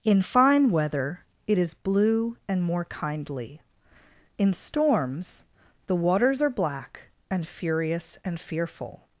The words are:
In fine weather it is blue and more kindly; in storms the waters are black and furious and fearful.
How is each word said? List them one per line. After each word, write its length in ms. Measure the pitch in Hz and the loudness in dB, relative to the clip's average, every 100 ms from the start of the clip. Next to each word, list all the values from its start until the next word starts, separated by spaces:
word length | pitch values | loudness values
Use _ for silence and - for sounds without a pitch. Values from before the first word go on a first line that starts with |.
In 200 | 220 196 | 4 2
fine 480 | 185 254 269 285 277 | 4 4 6 6 4
weather 480 | 165 151 147 135 175 _ _ | 2 0 -2 -4 -6 _ _
it 140 | - 196 | 0 2
is 160 | 170 | 0
blue 640 | - 190 196 214 226 233 233 - | -2 -2 2 2 2 -2 -6 -4
and 160 | 185 | -2
more 220 | 175 175 | 0 -2
kindly; 760 | 170 - 151 151 147 135 117 151 _ _ _ _ - _ _ | -6 -8 -6 -6 -6 -8 -8 -12 _ _ _ _ -20 _ _
in 160 | - 196 | 0 0
storms 920 | 185 - 294 302 208 127 139 185 - _ _ _ _ | 0 -4 0 2 2 0 -6 -8 -14 _ _ _ _
the 100 | - | -4
waters 460 | 180 170 185 247 269 | 0 2 4 2 2
are 80 | 294 | 0
black 640 | 247 160 139 123 - - _ _ | 0 -2 -4 -12 -20 -20 _ _
and 180 | 185 160 | -4 -4
furious 720 | - 165 160 160 170 - - | -6 -2 -2 -2 -4 -6 -10
and 140 | 185 170 | -8 -8
fearful. 640 | - 160 170 - 107 - _ _ | -6 -6 -6 -6 -12 -12 _ _